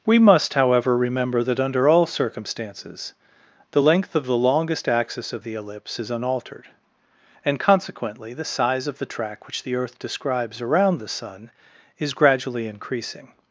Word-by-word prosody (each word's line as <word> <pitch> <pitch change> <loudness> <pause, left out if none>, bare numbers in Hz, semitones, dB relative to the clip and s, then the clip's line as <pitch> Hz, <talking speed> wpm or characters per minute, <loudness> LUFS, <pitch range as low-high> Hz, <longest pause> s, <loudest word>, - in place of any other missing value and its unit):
We 225 +1 +6
must, 210 -9 +7
however, 125 -2 +4
remember 125 0 0
that 125 +1 -1
under 135 0 +2
all 170 +3 +7
circumstances 110 -7 -6 0.6
the 145 - +4
length 165 +6 +3
of 155 -4 +1
the 125 -1 0
longest 155 +7 +1
axis 120 0 -1
of 120 -1 -8
the 115 -1 -8
ellipse 105 0 -9
is 115 0 -6
unaltered, 125 +1 -4 0.8
and 140 -1 +1
consequently 120 - 0
the 160 +5 -8
size 130 +1 -1
of 140 -1 -6
the 140 - -5
track 105 -2 -8
which - - -6
the 125 - -4
earth 125 0 -4
describes 120 -4 -4
around 180 +8 +2
the 110 - -12
sun 105 +5 -9 0.5
is 145 -3 -3
gradually 130 -5 +3
increasing. 110 +3 -8
125 Hz, 160 wpm, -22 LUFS, 115-145 Hz, 0.8 s, must